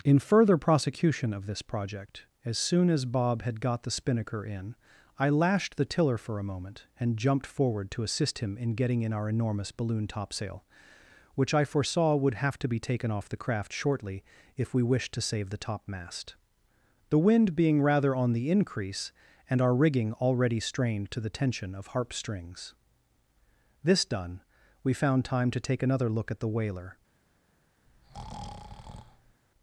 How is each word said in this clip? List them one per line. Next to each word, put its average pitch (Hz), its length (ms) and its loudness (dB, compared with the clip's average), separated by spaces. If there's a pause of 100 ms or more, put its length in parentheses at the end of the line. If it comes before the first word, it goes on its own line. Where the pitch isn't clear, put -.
In 143 140 8
further 202 400 6
prosecution 143 720 2
of 101 140 -6
this 104 160 -6
project, 101 640 -8 (180)
as 113 140 -4
soon 180 320 4
as 147 160 2
Bob 120 380 0
had 113 180 -4
got 120 220 -2
the - 80 -6
spinnaker 113 520 -4
in, 104 300 -8 (460)
I 139 100 2
lashed 170 460 2
the 143 100 0
tiller 135 320 0
for 107 220 -6
a 101 40 -6
moment 95 420 -10 (140)
and 117 200 0
jumped 135 260 0
forward 107 460 -2
to 117 120 -6
assist - 360 -2
him 104 180 -4
in 117 160 -2
getting 120 300 0
in 110 100 -2
our 107 160 -2
enormous 107 420 0
balloon 113 360 -2
topsail, 98 560 -8 (720)
which 135 180 2
I 147 120 6
foresaw 151 500 2
would 139 180 2
have 139 260 -2
to - 80 -4
be 117 120 0
taken 120 320 -2
off 104 180 -4
the - 80 -6
craft 107 340 -4
shortly 104 520 -4 (340)
if - 160 -4
we 127 80 4
wished 120 320 0
to 120 80 -4
save 104 300 -4
the 104 60 -6
topmast, 98 760 -10 (800)
the 151 80 6
wind 208 360 6
being 160 240 4
rather 139 360 4
on 127 180 2
the 120 160 -2
increase 113 640 -2 (400)
and 127 100 2
our 127 140 4
rigging 127 380 2
already 123 460 2
strained 107 520 -2
to - 80 -6
the 110 100 -6
tension 107 460 -4
of 98 120 -12
harp 123 240 -4
strings. 90 640 -10 (1080)
This 175 200 4
done, 92 380 -6 (420)
we 131 100 2
found 131 320 2
time 123 260 0
to 120 80 -4
take 131 240 -2
another 127 260 0
look 110 220 -2
at 110 80 -8
the 113 100 -2
whaler. 101 480 -4 (2750)